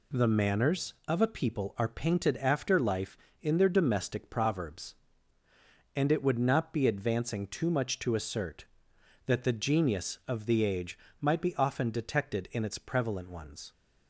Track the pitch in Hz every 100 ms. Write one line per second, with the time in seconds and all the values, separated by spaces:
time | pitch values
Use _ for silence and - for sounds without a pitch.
0 | _ 135 117 107 101 101 131 180 - -
1 | - 170 220 - 120 110 98 - 113 -
2 | 160 170 160 123 135 143 - 185 113 95
3 | 95 - - _ 151 165 190 185 156 101
4 | - 107 - 120 113 101 82 85 - -
5 | _ _ _ _ _ _ _ _ _ -
6 | 139 147 135 117 123 143 - 156 127 101
7 | 110 117 120 101 101 - 170 160 127 -
8 | 123 110 - 117 87 - - _ _ _
9 | _ _ - 127 127 113 139 156 151 95
10 | - - - 117 107 113 107 92 90 -
11 | - _ 147 160 175 - 139 - 120 117
12 | 110 151 - 104 90 120 107 - - 131
13 | 117 98 90 87 73 - - _ _ _